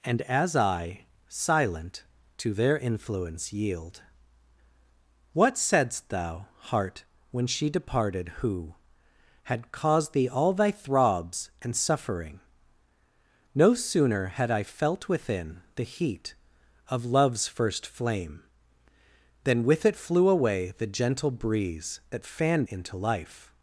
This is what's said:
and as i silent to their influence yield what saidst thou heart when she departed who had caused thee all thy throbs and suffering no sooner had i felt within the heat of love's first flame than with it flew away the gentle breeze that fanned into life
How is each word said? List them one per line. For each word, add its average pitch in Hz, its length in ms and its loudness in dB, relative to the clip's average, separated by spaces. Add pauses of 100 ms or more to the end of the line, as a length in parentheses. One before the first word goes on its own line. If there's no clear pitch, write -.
and 120 200 0
as 151 320 0
i 92 460 0 (260)
silent 95 760 0 (340)
to 110 160 -2
their 120 220 4
influence 101 760 -4
yield 92 480 -4 (1300)
what 240 260 4
saidst - 500 0
thou 87 380 -6 (100)
heart - 460 -2 (260)
when 123 160 -2
she 147 240 -2
departed 107 680 -2
who 90 360 -4 (680)
had 117 280 -6
caused 156 420 0
thee 131 140 2
all 139 260 0
thy 208 180 2
throbs 113 800 0 (100)
and - 140 -6
suffering 87 640 -4 (1120)
no 185 220 8
sooner 120 520 2
had 117 220 -2
i 107 140 0
felt - 440 -4
within 90 540 -4 (140)
the 127 80 -4
heat - 500 -4 (560)
of 120 160 -4
love's 123 420 2
first - 380 -2
flame 95 560 -6 (1000)
than 120 200 2
with 151 220 4
it 214 100 4
flew 175 340 4
away 104 500 2
the 113 80 -2
gentle 127 420 -2
breeze 104 680 -2 (100)
that - 160 -8
fanned 160 440 0
into 95 260 -10
life 98 540 -4 (120)